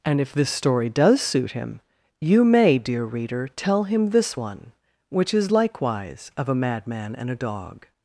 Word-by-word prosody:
And 145 -2 +1
if 135 -1 -3
this 145 -3 +1
story 125 -4 0
does 205 - +5
suit 130 -3 -1
him, - - -10 0.4
you 200 +10 +5
may, 230 - +6
dear 120 0 -4
reader, 120 +3 -6
tell 195 +9 -1
him 215 +1 0
this 220 - +1
one, 115 -2 -10 0.4
which 185 +2 -1
is 210 -2 +1
likewise 130 - -2
of 140 -1 -5
a 135 - +1
madman 115 -3 -5
and 125 -1 -8
a 125 - -5
dog. 105 -7 -9
130 Hz, 180 wpm, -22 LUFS, 120-200 Hz, 0.4 s, may